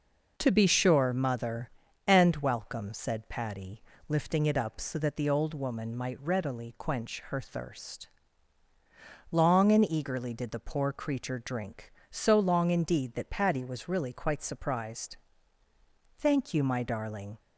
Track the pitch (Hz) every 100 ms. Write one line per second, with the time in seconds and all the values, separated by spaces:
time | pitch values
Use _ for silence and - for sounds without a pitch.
0 | _ _ _ _ 269 202 196 - 190 151
1 | 127 123 131 127 120 113 120 - _ _
2 | - 190 175 151 143 117 - 117 101 113
3 | - 110 - - 110 98 95 104 - -
4 | - 147 - 160 151 143 113 - - 156
5 | 147 151 147 143 156 156 131 113 113 120
6 | 127 127 143 185 160 120 117 - - 127
7 | 117 - - 135 - 123 120 - - -
8 | - _ _ _ _ _ _ _ _ _
9 | - - - 165 165 185 202 214 208 160
10 | 143 127 120 113 120 117 - 143 139 -
11 | - 131 - 127 - 123 104 - - _
12 | _ - - 214 185 175 175 175 160 165
13 | 127 120 - - 196 135 127 123 - 147
14 | 127 - 160 151 - - - 123 110 113
15 | - - _ _ _ _ _ _ _ _
16 | _ _ 294 285 - 156 135 123 123 110
17 | 110 107 101 110 _